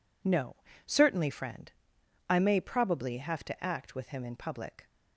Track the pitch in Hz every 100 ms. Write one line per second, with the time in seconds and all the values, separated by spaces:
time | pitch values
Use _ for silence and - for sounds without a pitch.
0 | _ _ 190 175 123 - - - - -
1 | 294 - 147 - 127 - - _ _ _
2 | _ _ - 180 196 202 - 247 214 151
3 | 127 123 139 165 - - 185 143 - 131
4 | 120 135 123 120 - 123 95 - - _
5 | _